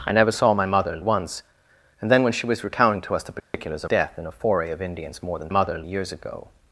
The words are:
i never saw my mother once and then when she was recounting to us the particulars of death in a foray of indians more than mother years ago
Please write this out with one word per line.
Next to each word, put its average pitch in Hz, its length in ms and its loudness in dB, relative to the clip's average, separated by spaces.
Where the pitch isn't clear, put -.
i 104 80 0
never 110 180 6
saw 110 240 4
my 101 100 2
mother 95 360 0
once 98 400 -2
and 110 120 2
then 127 100 8
when 120 100 2
she - 140 -6
was 117 180 -2
recounting 104 380 2
to - 140 -2
us 80 80 -4
the - 80 -14
particulars - 520 -8
of 85 60 -8
death 85 340 0
in 85 80 -8
a 80 60 -10
foray 87 380 0
of 82 100 -6
indians 85 420 -8
more 87 160 -6
than 78 120 -10
mother 87 380 0
years 92 260 -6
ago - 380 -12